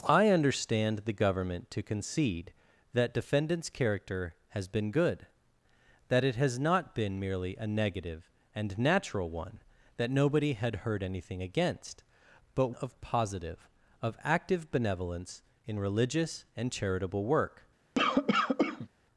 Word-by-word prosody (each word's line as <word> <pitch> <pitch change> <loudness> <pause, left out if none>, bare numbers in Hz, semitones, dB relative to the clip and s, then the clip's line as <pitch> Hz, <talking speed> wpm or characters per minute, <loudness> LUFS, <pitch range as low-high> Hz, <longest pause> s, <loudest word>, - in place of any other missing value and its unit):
I 210 +2 +8
understand 115 - +3
the 115 - -1
government 95 -4 0
to 105 - -4
concede 105 - -2 0.4
that 120 0 +3
defendant's 155 +7 +1
character 95 -7 -2 0.2
has 100 -3 -5
been 105 +2 -1
good: 105 - +1 0.8
that 125 +1 +5
it 135 -1 +3
has 135 -3 +2
not 160 +1 +2
been 100 -4 -2
merely 95 -1 -3
a 110 - -6
negative 95 -6 -3 0.2
and 105 -2 -4
natural 125 - +2
one 80 -1 -9 0.4
that 120 0 0
nobody 145 +2 +4
had 115 -2 -2
heard 105 0 -3
anything 95 0 -6
against, 90 0 -2 0.5
but 130 -2 +3
of 125 +1 -9
positive, 100 -8 -3 0.3
of 115 -1 -3
active 170 +1 +1
benevolence 90 - -2 0.2
in 105 -2 -5
religious 125 +11 0
and 120 +3 -3
charitable 100 -1 -2
work. - - +1
110 Hz, 125 wpm, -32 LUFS, 95-135 Hz, 0.8 s, I